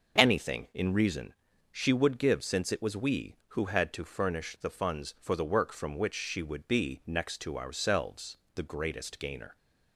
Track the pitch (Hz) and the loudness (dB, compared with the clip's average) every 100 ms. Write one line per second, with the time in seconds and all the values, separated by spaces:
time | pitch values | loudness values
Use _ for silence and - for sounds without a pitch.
0 | _ - 127 101 - 60 - - 92 98 | _ 6 8 6 0 -6 -8 -2 2 4
1 | 107 73 55 _ _ _ _ - - 127 | 2 0 -8 _ _ _ _ -2 2 4
2 | 139 123 139 80 - 95 - 104 110 101 | 4 4 2 2 2 -2 0 -2 -2 2
3 | 135 101 52 - _ - 95 98 82 - | 2 2 -4 -16 _ -2 2 2 2 -2
4 | 85 - 95 82 - - 87 - 95 76 | -8 -2 0 0 -6 -6 -8 -2 -2 -2
5 | 71 - - 87 78 107 - - 78 73 | -8 -12 -4 -2 2 0 0 -4 -6 -2
6 | 101 - - - 76 73 - 120 76 65 | -2 -2 -6 -6 -6 -8 0 0 0 -6
7 | - 82 - - - 67 65 71 - 98 | -4 -4 -4 -8 -8 -6 -8 -4 0 0
8 | 55 50 - - _ - 76 73 80 73 | 0 -10 -16 -16 _ -10 -8 -4 -4 -4
9 | - - 71 65 50 - _ _ _ | -12 -8 -8 -8 -12 -18 _ _ _